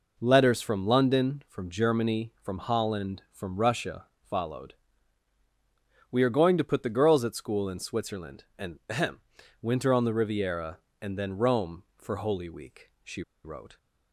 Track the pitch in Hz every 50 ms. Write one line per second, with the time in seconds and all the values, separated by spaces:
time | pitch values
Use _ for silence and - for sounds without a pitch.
0 | _ _ _ _ 113 120 131 135 131 127 117 - - - 110 95 95 104 120 131
1 | 135 127 131 131 127 131 147 143 - _ - - 92 90 85 98 113 117 113 113
2 | 113 113 110 110 113 113 _ _ _ - 98 95 - - 117 117 110 107 107 101
3 | 98 98 95 95 _ _ _ - 107 95 92 95 110 120 117 - - 92 80 -
4 | - _ _ _ _ _ - 95 87 80 76 64 69 - - _ _ _ _ _
5 | _ _ _ _ _ _ _ _ _ _ _ _ _ _ _ _ _ _ _ _
6 | _ _ - 123 127 123 113 143 160 180 185 165 143 - 147 135 - 120 104 123
7 | 147 160 160 139 120 113 - - - - 107 101 101 95 92 90 - - - 113
8 | 104 - 107 95 82 73 67 67 - _ _ - 101 90 80 - _ - 110 123
9 | 170 98 67 - _ _ _ - - - _ _ - 113 123 131 127 135 127 123
10 | 120 117 110 113 110 104 107 104 98 92 87 85 82 80 82 - _ _ _ _
11 | - 101 98 98 101 98 95 95 117 127 127 113 95 85 85 92 _ _ _ _
12 | - - 104 92 98 107 101 90 87 85 82 78 71 - _ - - _ _ _
13 | _ - - 98 85 _ _ _ - 80 76 67 57 - - _ _ _ _ _
14 | _ _